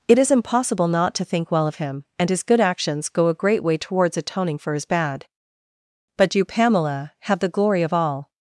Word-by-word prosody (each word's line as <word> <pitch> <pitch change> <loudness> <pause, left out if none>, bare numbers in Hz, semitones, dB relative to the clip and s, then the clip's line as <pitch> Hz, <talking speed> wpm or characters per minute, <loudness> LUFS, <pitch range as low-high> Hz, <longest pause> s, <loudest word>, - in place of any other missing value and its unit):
It 235 - +8
is 270 +1 +4
impossible 240 -6 +2
not 170 +3 +1
to 190 -4 -2
think 165 -1 -4
well 160 -2 +2
of 155 - -5
him; 140 -2 -7
and 175 0 0
his 185 -1 0
good 235 0 +4
actions 170 -7 0
go 170 -1 +1
a 165 - +2
great 200 +6 0
way 165 -1 +1
towards 180 0 -1
atoning 165 0 -3
for 150 0 -6
his 150 0 -4
bad." 160 -6 -2 0.9
But 195 +1 +3
you, 195 -1 +3
Pamela, 160 -11 0
have 200 -3 -1
the 195 - -1
glory 200 -2 +1
of 165 - -3
all. 145 -5 -2
175 Hz, 215 wpm, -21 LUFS, 155-200 Hz, 0.9 s, It